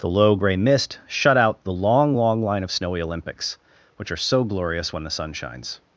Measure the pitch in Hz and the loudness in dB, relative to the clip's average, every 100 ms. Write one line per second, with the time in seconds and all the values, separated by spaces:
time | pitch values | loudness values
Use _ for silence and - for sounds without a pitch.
0 | 90 92 107 101 98 95 117 139 - - | 0 4 6 6 2 2 4 2 0 -10
1 | - - 147 131 110 107 95 90 101 123 | -10 0 4 4 4 0 -8 -2 2 2
2 | 147 127 113 113 107 101 92 - 90 90 | 2 2 2 2 0 -2 -4 -6 -4 -4
3 | 82 85 82 - - - _ _ _ _ | -4 -6 -8 -10 -10 -12 _ _ _ _
4 | 98 82 - 131 117 98 87 85 85 85 | -10 -6 0 0 0 -4 -4 -4 -6 -8
5 | 78 - 78 73 64 62 60 - _ | -8 -8 -8 -10 -12 -12 -14 -16 _